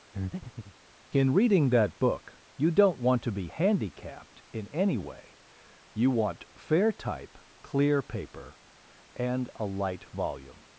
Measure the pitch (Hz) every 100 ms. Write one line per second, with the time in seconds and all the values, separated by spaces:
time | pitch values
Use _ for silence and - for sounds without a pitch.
0 | - 98 95 185 123 - 104 - - -
1 | - 139 131 147 233 190 139 117 104 -
2 | 123 78 - - - - 160 165 202 151
3 | 123 123 123 98 87 - 185 196 101 -
4 | 85 - - - - 113 101 151 202 120
5 | 71 64 - - - - - - - 107
6 | 127 120 104 85 - - - 160 220 -
7 | 107 71 69 - - - - 139 143 143
8 | - 104 76 71 65 - - - - -
9 | - - 123 127 123 - 104 98 95 92
10 | - 92 87 71 65 - -